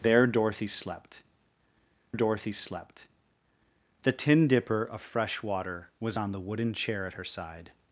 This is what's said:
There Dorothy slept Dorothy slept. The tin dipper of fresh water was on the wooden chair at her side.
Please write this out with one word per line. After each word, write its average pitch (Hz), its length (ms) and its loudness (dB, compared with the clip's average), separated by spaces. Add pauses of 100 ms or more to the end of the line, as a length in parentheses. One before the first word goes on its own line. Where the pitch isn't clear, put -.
There 117 240 6
Dorothy 110 400 0
slept - 560 -6 (880)
Dorothy 110 400 0
slept. - 560 -8 (960)
The 131 100 4
tin 151 360 6
dipper 117 360 2
of 113 180 -8
fresh - 420 -4
water 92 460 -6 (100)
was 113 180 -2
on 104 160 0
the 98 80 -6
wooden 107 340 -2
chair 101 320 -4
at 92 100 -8
her 92 100 -10
side. 82 460 -12 (200)